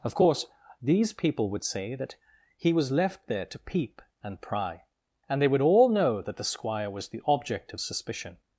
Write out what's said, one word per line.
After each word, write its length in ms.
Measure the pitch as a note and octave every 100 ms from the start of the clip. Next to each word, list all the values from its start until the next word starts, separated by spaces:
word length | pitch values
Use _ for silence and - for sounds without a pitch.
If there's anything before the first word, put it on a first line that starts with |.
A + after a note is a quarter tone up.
Of 120 | -
course, 300 | - F#3 C#3+ - _ - -
these 320 | A#2+ F#3 A3
people 360 | - D#3+ D3 G#2
would 140 | G2+
say 320 | - G2+ G2+
that 200 | C3 C3 - _ _ _ _
he 160 | E3+
was 180 | E3 C3+
left 360 | C#3 F#3 - -
there 180 | G#2
to 140 | F2+ -
peep 420 | - A#2+ A#2+ - _ _
and 180 | G#2 G2
pry 420 | - G#2 F#2 E2 _ _ _ _ _
and 100 | C#3
they 60 | C#3+
would 140 | C3+
all 260 | D3 G3+ B3+
know 340 | G#3+ D3+ G#2
that 140 | F2+
the 80 | -
Squire 460 | G2+ - A2+ G#2+ G#2
was 180 | G2 -
the 140 | A2
object 460 | - C#3+ - A#2+ -
of 100 | -
suspicion. 580 | - - - A2+ - F2+ _